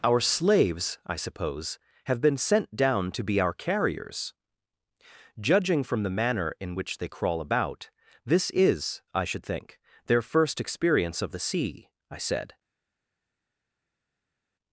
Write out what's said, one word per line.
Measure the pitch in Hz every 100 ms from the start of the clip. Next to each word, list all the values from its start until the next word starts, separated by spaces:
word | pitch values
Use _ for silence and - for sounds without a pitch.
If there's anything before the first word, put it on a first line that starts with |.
Our | 120 120
slaves, | - - 175 208 101 82 - -
I | -
suppose, | 82 - - 82 71 80 - _ _
have | - 123
been | 147 139
sent | - 214 -
down | 110 135 113 90
to | -
be | 101 98
our | 90
carriers." | - - 208 143 - 50 - - _ _ _ _ _ _ _ - - - -
"Judging | 107 190 185 160
from | 127 113
the | 101 95
manner | 120 113 82 -
in | 90
which | 90 90 -
they | 87
crawl | - 95 82
about | 76 120 85 65 - _ _ _
this | 113 175 -
is, | - 185 85 - - _
I | 92 90
should | 110
think, | - 87 - _ _ - -
their | 120
first | - 160 156 -
experience | 117 - 170 135 85 -
of | 87
the | 90
sea," | - 185 110 - _ _ _
I | -
said. | - 82 - _ _ _ _ _ _ _ _ _ _ _ _ _ _ _ _ _ _ _ _ _ _